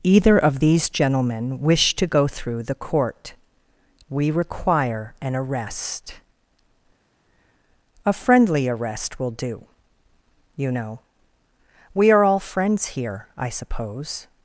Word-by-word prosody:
Either 205 +3 +7
of 150 -7 +3
these 155 +1 +5
gentlemen 130 -3 -1
wish 160 +2 +4
to 190 - +1
go 145 -4 +3
through 120 -3 -7
the 135 +4 -6
court? - - -3 0.7
We 145 +2 -1
require 150 -9 -2
an 130 -1 -5
arrest; 130 -4 -5 1.9
a 200 - +3
friendly 210 - +4
arrest 115 -3 -4
will 125 -2 -4
do, 115 -2 -8 0.9
you 135 -2 -3
know; 115 -1 -6 0.9
we 205 +3 +5
are 205 -1 +7
all 195 0 +4
friends 195 -2 -1
here, 115 -5 -7
I 125 - -5
suppose? 115 +4 -7
135 Hz, 115 wpm, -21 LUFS, 120-175 Hz, 1.9 s, Either